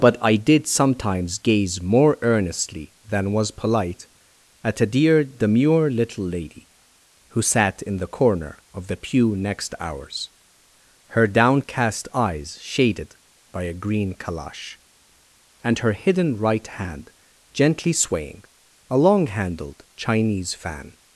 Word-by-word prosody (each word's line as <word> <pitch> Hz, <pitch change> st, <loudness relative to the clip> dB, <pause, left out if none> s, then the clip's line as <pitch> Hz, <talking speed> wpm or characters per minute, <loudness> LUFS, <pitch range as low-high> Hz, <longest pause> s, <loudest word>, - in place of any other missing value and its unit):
But 120 Hz, -1 st, +7 dB
I 110 Hz, -1 st, +4 dB
did 150 Hz, +8 st, +4 dB
sometimes 105 Hz, -, +1 dB
gaze 100 Hz, -4 st, +1 dB
more 125 Hz, +12 st, +4 dB
earnestly 90 Hz, -9 st, -1 dB
than 100 Hz, -2 st, -2 dB
was 105 Hz, 0 st, 0 dB
polite 105 Hz, -6 st, -2 dB, 0.6 s
at -, -, -3 dB
a -, -, +4 dB
dear, 155 Hz, +7 st, +4 dB
demure 135 Hz, +5 st, +3 dB
little 115 Hz, -3 st, -2 dB
lady 85 Hz, -3 st, -9 dB, 0.6 s
who -, -, -1 dB
sat -, -, +3 dB
in 100 Hz, -1 st, -5 dB
the 90 Hz, -2 st, -8 dB
corner 80 Hz, -7 st, +1 dB, 0.2 s
of 95 Hz, -2 st, -12 dB
the -, -, -5 dB
pew 120 Hz, -5 st, +1 dB
next 100 Hz, +1 st, -5 dB
ours, -, -, -8 dB, 0.8 s
her 115 Hz, 0 st, +4 dB
downcast 120 Hz, 0 st, +2 dB
eyes 90 Hz, -, -2 dB
shaded -, -, -1 dB, 0.4 s
by 90 Hz, -, -7 dB
a 85 Hz, -1 st, -6 dB
green 105 Hz, +1 st, -3 dB
calash, 85 Hz, -2 st, -11 dB, 0.8 s
and 120 Hz, -1 st, +1 dB
her 115 Hz, -2 st, +1 dB
hidden 170 Hz, -, +1 dB
right 110 Hz, +1 st, 0 dB
hand 85 Hz, -7 st, -11 dB, 0.4 s
gently 160 Hz, +4 st, +2 dB
swaying 80 Hz, -, -1 dB, 0.5 s
a 130 Hz, -, +1 dB
long 185 Hz, +3 st, +5 dB
handled 85 Hz, -, -7 dB
Chinese 110 Hz, -5 st, -1 dB
fan. -, -, -11 dB
110 Hz, 130 wpm, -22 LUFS, 95-130 Hz, 0.8 s, But